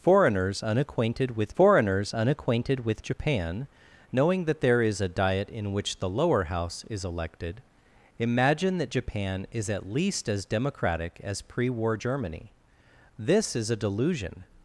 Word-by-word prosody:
Foreigners 105 Hz, -, +5 dB
unacquainted 120 Hz, +1 st, -1 dB
with 105 Hz, -2 st, -2 dB
foreigners 105 Hz, -, +5 dB
unacquainted 125 Hz, +1 st, 0 dB
with 110 Hz, -1 st, -1 dB
Japan, 130 Hz, -, -3 dB, 0.5 s
knowing 170 Hz, +8 st, +3 dB
that 155 Hz, -1 st, -1 dB
there 120 Hz, -4 st, +5 dB
is 105 Hz, -2 st, 0 dB
a 95 Hz, -, 0 dB
Diet 95 Hz, +2 st, 0 dB
in 105 Hz, -3 st, -6 dB
which 100 Hz, 0 st, -2 dB
the 95 Hz, -, -3 dB
Lower 145 Hz, -, +2 dB
House 85 Hz, 0 st, -5 dB
is 105 Hz, -3 st, -6 dB
elected, 85 Hz, -1 st, -8 dB, 0.6 s
imagine 135 Hz, +11 st, +3 dB
that 150 Hz, -5 st, -3 dB
Japan 100 Hz, -6 st, -4 dB
is 115 Hz, -3 st, -4 dB
at 95 Hz, -2 st, -4 dB
least 175 Hz, -, -1 dB
as 100 Hz, -3 st, -2 dB
democratic 90 Hz, -9 st, -2 dB
as 100 Hz, -1 st, -5 dB
pre 125 Hz, 0 st, -2 dB
war 115 Hz, -2 st, -1 dB
Germany. 120 Hz, 0 st, -5 dB, 0.7 s
This 195 Hz, -, +2 dB
is 115 Hz, -3 st, -2 dB
a 120 Hz, -, +1 dB
delusion. 110 Hz, -, -2 dB
115 Hz, 145 wpm, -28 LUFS, 100-135 Hz, 0.7 s, Foreigners